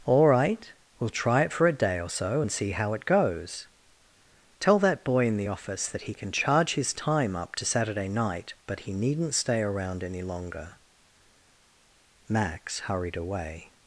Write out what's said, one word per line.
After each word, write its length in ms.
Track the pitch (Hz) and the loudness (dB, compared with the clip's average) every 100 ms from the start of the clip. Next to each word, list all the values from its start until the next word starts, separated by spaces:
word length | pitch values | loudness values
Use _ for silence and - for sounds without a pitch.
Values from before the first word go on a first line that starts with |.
"All 220 | - 131 156 | 4 6 8
right. 440 | 123 151 226 - - _ _ | 6 4 0 -8 -20 _ _
We'll 100 | 113 | -4
try 320 | - 120 127 | -2 2 4
it 100 | 160 | 2
for 160 | - 170 | 4 2
a 60 | |
day 260 | 143 101 90 | 4 0 0
or 100 | 85 | -4
so 320 | - 92 135 | -4 -2 0
and 120 | 117 | -2
see 200 | - 101 | -2 -2
how 220 | 85 104 | 0 -2
it 120 | 110 | -2
goes. 640 | - 196 139 82 85 - - _ _ _ _ _ _ _ _ _ | 2 4 4 -2 -8 -14 -16 _ _ _ _ _ _ _ _ _
Tell 200 | - 208 | 4 6
that 260 | 196 151 | 4 2
boy 220 | - 127 120 | 2 2 4
in 100 | 104 | 2
the 120 | 101 | -2
office 400 | 95 - 95 - | -6 -8 -6 -6
that 160 | - | -6
he 100 | - | -8
can 180 | 107 101 | -8 -6
charge 420 | - - 147 170 | -2 2 4 2
his 200 | - 131 | 0 -2
time 420 | - - 156 117 90 | -2 0 2 2 -2
up 180 | 87 - | -6 -6
to 100 | - | -2
Saturday 420 | 120 110 104 95 | 0 0 -2 -2
night, 460 | 107 110 87 - - - | 0 0 -2 -10 -16 -10
but 160 | 98 | -8
he 120 | - | -6
needn't 420 | 95 120 151 165 135 | -2 0 0 -2 -2
stay 260 | - 113 | 0 0
around 420 | 104 98 92 92 | 0 0 -2 -4
any 200 | 90 90 | -6 -6
longer." 560 | 92 90 90 82 78 - _ _ _ _ _ _ _ _ _ _ _ _ _ _ - | -6 -6 -8 -10 -12 -18 _ _ _ _ _ _ _ _ _ _ _ _ _ _ -2
Max 520 | 110 95 78 - - | 0 0 -4 -10 -10
hurried 360 | - 95 90 85 | -4 -4 -2 -6
away. 560 | 85 98 80 80 - _ | -6 -6 -6 -12 -16 _